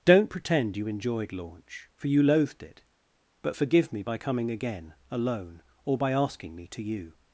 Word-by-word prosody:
Don't 190 +5 +9
pretend 150 - 0
you 105 +1 -4
enjoyed 110 0 -3
launch, 85 -2 -12
for - - -6
you 145 0 +5
loathed 145 0 +4
it, - - -18 0.6
but - - -3
forgive 160 +2 +3
me 105 -3 -5
by 115 +2 -4
coming 120 -2 -2
again, 105 -9 -6 0.2
alone, 105 -9 -4 0.2
or 135 -2 +1
by 135 -1 +1
asking 135 - -1
me 85 0 -14
to 110 - -9
you." 100 -7 -7
115 Hz, 180 wpm, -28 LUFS, 100-140 Hz, 0.6 s, Don't